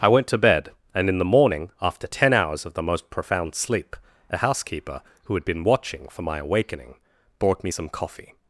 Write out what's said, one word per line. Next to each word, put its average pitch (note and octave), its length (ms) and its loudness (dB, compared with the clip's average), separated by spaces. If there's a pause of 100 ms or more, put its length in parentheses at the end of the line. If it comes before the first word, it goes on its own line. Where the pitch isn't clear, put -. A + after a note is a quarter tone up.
I G#2 40 4
went B2+ 200 6
to - 120 0
bed, F#2 320 4 (240)
and F#2+ 120 0
in F#2 120 0
the F2+ 60 0
morning, F#2 440 4 (100)
after - 280 -2
ten C3+ 260 2
hours D#2+ 320 0
of E2+ 80 -10
the - 80 -4
most E2 300 -2
profound F2 420 -4
sleep, - 420 -4 (360)
a - 60 -4
housekeeper, E2 680 -4 (220)
who G#2 100 -2
had E2+ 100 -2
been E2 220 -2
watching F2 440 0
for - 140 -12
my D#2 160 -4
awakening, C#2+ 560 -4 (440)
brought G2 260 2
me F2+ 80 -2
some E2 180 -6
coffee. - 460 -10 (160)